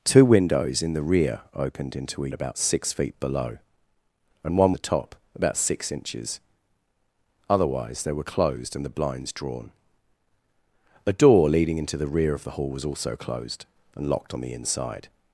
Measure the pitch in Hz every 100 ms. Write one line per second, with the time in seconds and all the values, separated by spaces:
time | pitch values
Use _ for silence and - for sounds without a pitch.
0 | - 135 127 107 87 71 65 67 82 78
1 | 76 90 73 55 - - 67 - 69 69
2 | 67 - 69 67 65 - - 80 - -
3 | 71 - 67 67 62 57 _ _ _ _
4 | _ _ _ _ 80 90 95 90 - 76
5 | - - _ - 80 - - - - 71
6 | - 58 57 - _ _ _ _ _ _
7 | _ _ _ _ - 101 78 65 57 62
8 | 78 73 71 - 82 62 62 67 71 -
9 | 73 65 65 - 69 62 57 _ _ _
10 | _ _ _ _ _ _ _ _ _ _
11 | - 98 143 107 76 80 82 80 76 71
12 | 73 80 78 71 - 65 69 67 73 69
13 | - 57 - 60 60 - - _ _ -
14 | 71 67 - 62 62 60 60 - 64 50
15 | - _ _